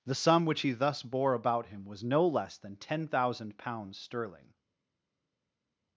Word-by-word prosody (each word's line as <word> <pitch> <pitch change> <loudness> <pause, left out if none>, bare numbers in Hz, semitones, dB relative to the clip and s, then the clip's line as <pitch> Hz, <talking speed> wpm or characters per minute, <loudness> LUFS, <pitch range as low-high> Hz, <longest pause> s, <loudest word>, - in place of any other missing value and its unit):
"'The 135 +1 -2
sum 165 +3 +6
which 155 -2 +1
he 140 - +2
thus 140 +4 0
bore 130 +2 +1
about 120 -1 0
him 100 -2 -15
was 105 +1 -14
no 145 +8 +4
less 135 - 0
than 100 -1 -15
ten 155 +9 -5
thousand 120 -7 -1
pounds 110 -5 -8
sterling. 115 -8 -9
125 Hz, 160 wpm, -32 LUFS, 110-145 Hz, -, sum